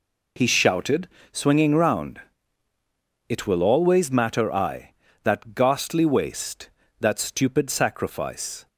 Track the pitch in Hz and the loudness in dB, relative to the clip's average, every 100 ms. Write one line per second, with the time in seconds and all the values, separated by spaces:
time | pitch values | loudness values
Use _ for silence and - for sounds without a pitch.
0 | _ _ _ - 123 - 110 90 - 151 | _ _ _ -2 0 4 2 0 -2 -2
1 | 185 _ - - 143 147 156 151 165 101 | -4 _ -16 -2 2 4 4 2 2 0
2 | 71 - - _ _ _ _ _ _ _ | -6 -14 -20 _ _ _ _ _ _ _
3 | _ _ _ 117 107 90 90 135 175 180 | _ _ _ -6 0 2 4 4 4 2
4 | 147 127 117 120 107 98 87 64 - _ | 2 0 0 -2 -2 -2 -4 -6 -16 _
5 | _ _ 110 101 117 101 127 139 - 165 | _ _ -2 -2 -6 0 0 0 -2 0
6 | 165 120 73 - - - - _ _ _ | 2 2 0 -8 -12 -12 -20 _ _ _
7 | 113 104 - - 131 151 139 - 120 - | -2 -2 -6 -2 0 0 -2 -2 -2 -2
8 | 95 - 71 62 - - - | -8 -4 -8 -8 -12 -12 -18